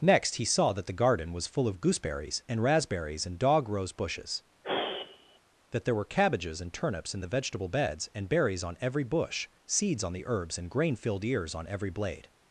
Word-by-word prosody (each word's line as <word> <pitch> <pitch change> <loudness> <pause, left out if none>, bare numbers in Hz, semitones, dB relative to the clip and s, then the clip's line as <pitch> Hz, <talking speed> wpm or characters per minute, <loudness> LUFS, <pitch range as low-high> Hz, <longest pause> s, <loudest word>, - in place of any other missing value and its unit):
Next - - +7
he - - -2
saw - - +5
that - - -6
the - - -4
garden 105 -6 +3
was 85 -1 -3
full 125 +7 0
of 95 -4 -3
gooseberries - - 0
and 115 -2 0
raspberries 100 - +2
and 90 0 -8
dog 140 - +5
rose 95 -3 -2
bushes; - - -4 1.3
that - - -3
there 125 -2 +3
were 105 - 0
cabbages 95 - +2
and 90 -1 -10
turnips 80 - -3
in 100 - -6
the 95 - -9
vegetable 130 -8 -1
beds 80 -1 0
and 100 -2 -6
berries 90 -1 +3
on 85 -1 -6
every 135 +4 0
bush, 165 +6 -1 0.2
seeds 180 - +2
on 85 - -3
the 90 - -8
herbs 90 -10 -2
and 85 0 -8
grain 145 -2 +2
filled 105 -3 -3
ears 115 -9 -1
on 80 +1 -7
every 100 +1 -4
blade. 100 0 -5
100 Hz, 200 wpm, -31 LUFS, 90-125 Hz, 1.3 s, Next